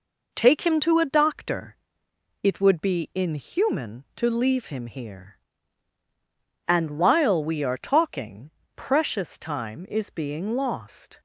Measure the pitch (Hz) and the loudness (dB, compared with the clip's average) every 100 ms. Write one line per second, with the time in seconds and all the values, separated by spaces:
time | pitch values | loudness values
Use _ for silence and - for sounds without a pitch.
0 | _ _ _ - 233 302 339 320 330 330 | _ _ _ 4 4 6 2 2 4 2
1 | 302 302 302 - - 110 104 - _ _ | 4 2 2 0 -6 -6 -8 -20 _ _
2 | _ _ _ _ 202 - 196 175 196 175 | _ _ _ _ -2 4 2 4 0 -2
3 | - 190 180 151 - - 427 190 110 117 | -2 -2 -2 -2 -4 0 0 0 -4 -10
4 | - - 240 233 262 262 - 135 117 135 | -16 -2 0 2 2 0 -2 -8 -6 -8
5 | 117 95 92 _ _ _ _ _ _ _ | -10 -12 -16 _ _ _ _ _ _ _
6 | _ _ _ _ _ _ - 175 160 147 | _ _ _ _ _ _ 0 2 2 2
7 | 185 311 277 175 151 160 135 127 - 294 | 4 4 4 2 0 -2 -2 -2 2 2
8 | 330 - 104 101 143 _ _ - - 285 | 2 -4 -10 -12 -18 _ _ -18 0 0
9 | 302 - 170 - - 143 110 117 185 220 | 2 -4 -6 -8 -6 -4 -4 -8 -4 -4
10 | 208 - 147 147 202 240 269 143 104 - | -4 -4 -4 -4 -4 -2 -2 -4 -8 -16
11 | - - | -16 -18